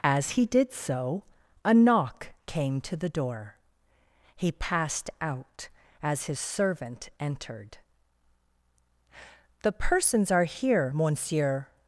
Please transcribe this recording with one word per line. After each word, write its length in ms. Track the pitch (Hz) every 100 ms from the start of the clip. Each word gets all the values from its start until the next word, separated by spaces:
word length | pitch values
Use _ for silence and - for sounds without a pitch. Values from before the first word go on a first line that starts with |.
As 280 | 147 139 -
he 140 | -
did 260 | 233 247 262
so, 500 | - - 127 127 185 - _ _ _
a 80 | -
knock 560 | 226 240 226 135 - - -
came 360 | - 160 139 135
to 140 | -
the 140 | 165 175
door. 460 | 160 127 113 104 _ _ _ _ _ _ _ _
He 160 | - 175
passed 580 | - - 175 156 - - -
out 500 | 160 131 - - - _ _ _
as 240 | 147 147
his 140 | - 139
servant 720 | - - 196 170 120 120 - _
entered. 600 | 147 139 - 113 104 - _ _ _ _ _ _ _ _ _ _ _ _ _ - - - _ _
"The 80 | 220
persons 600 | - - 359 - 226 190
are 140 | 180
here, 480 | 170 - 262 220 131
Monsieur." 760 | 147 160 151 - 156 143 135 139 _